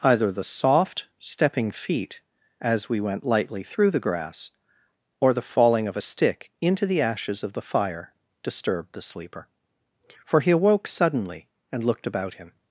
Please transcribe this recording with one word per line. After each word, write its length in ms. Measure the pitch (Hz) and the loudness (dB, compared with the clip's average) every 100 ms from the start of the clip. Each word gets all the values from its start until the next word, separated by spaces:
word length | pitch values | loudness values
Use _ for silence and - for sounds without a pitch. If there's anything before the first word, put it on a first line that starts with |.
Either 280 | 135 117 107 | 4 4 2
the 120 | 92 | 0
soft 680 | 92 - 135 147 185 - - _ | -2 0 2 2 0 -6 -16 _
stepping 520 | - - 147 - 110 | -6 0 0 2 -4
feet 500 | - - 147 92 - _ _ _ _ | -4 -4 -4 -4 -12 _ _ _ _
as 280 | 120 113 - | -2 -2 0
we 120 | 113 | -2
went 240 | 101 101 | -2 -4
lightly 380 | 135 110 110 101 | 0 0 0 -8
through 280 | 98 - 202 | -8 0 2
the 80 | 165 | 2
grass, 520 | 101 87 80 - - _ _ _ _ _ _ _ | -2 -4 -6 -8 -10 _ _ _ _ _ _ _
or 140 | 131 | 2
the 80 | 123 | 2
falling 460 | - - 117 113 107 | -2 4 4 4 -2
of 100 | 101 | -2
a 40 | |
stick 520 | - - 131 - - _ | -2 2 0 0 -16 _
into 240 | 170 185 | -2 0
the 160 | 190 180 | 0 0
ashes 420 | 117 110 - 101 | 0 -2 -6 -6
of 120 | 101 | -6
the 80 | 101 | -8
fire 500 | - 123 98 85 95 _ _ _ | -2 -2 -2 -6 -14 _ _ _
disturbed 500 | - - - 87 82 | -8 -4 -2 -4 -6
the 80 | - | -6
sleeper, 480 | - - 85 82 - _ _ _ _ _ _ - | -6 -6 -14 -16 -18 _ _ _ _ _ _ -20
for 160 | - 160 | 0 2
he 100 | 135 | 4
awoke 360 | 170 202 208 - | 4 4 2 0
suddenly 600 | - 170 139 92 82 _ _ _ | 0 2 2 -4 -10 _ _ _
and 100 | 123 | -4
looked 240 | 117 110 113 | -2 -2 -4
about 280 | 104 95 | -6 -6
him. 180 | - 85 _ _ | -10 -20 _ _